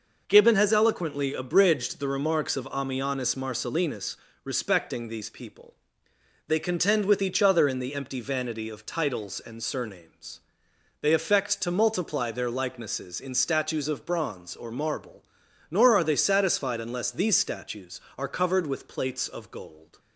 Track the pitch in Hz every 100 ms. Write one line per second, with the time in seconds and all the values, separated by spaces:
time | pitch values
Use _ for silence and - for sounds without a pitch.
0 | _ _ _ 202 202 202 202 214 220 -
1 | 160 139 139 135 127 170 190 147 120 -
2 | 139 139 151 160 143 135 123 139 135 131
3 | 139 135 127 131 131 120 127 143 175 107
4 | - - _ _ 135 127 - 185 - 123
5 | 117 113 104 - 117 - - _ _ _
6 | _ _ _ _ - 156 170 175 190 214
7 | 196 196 190 - 202 170 143 131 127 139
8 | 139 131 110 131 123 113 110 107 - -
9 | 151 120 101 - 120 113 - 135 117 95
10 | 82 _ - - _ _ _ _ _ _
11 | 147 160 - 202 - - 175 180 220 202
12 | 170 143 120 113 123 120 131 - 110 -
13 | 92 90 131 127 - 156 151 156 143 135
14 | - 175 135 92 90 - 120 120 156 147
15 | - - _ _ _ _ _ 175 247 208
16 | 156 147 - 196 196 - 135 117 113 123
17 | 113 123 214 147 - 104 - 104 90 -
18 | - - 135 - 180 185 160 131 - -
19 | 131 131 - 123 107 117 90 78 82 _
20 | _